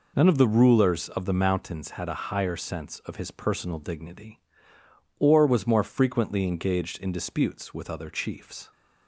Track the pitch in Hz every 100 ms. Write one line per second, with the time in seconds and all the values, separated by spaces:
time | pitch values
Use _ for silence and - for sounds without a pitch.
0 | _ - 175 143 120 110 123 117 98 85
1 | - - 95 92 95 95 - 80 80 -
2 | 85 80 - 101 92 85 - 87 76 -
3 | - 101 92 - - 101 87 80 76 80
4 | 80 - 107 - _ _ _ _ _ _
5 | _ _ 147 156 147 120 120 110 98 -
6 | 131 123 110 98 92 85 95 90 85 -
7 | 95 87 - - 117 - - - 80 82
8 | 80 - - 82 - - - _ _ _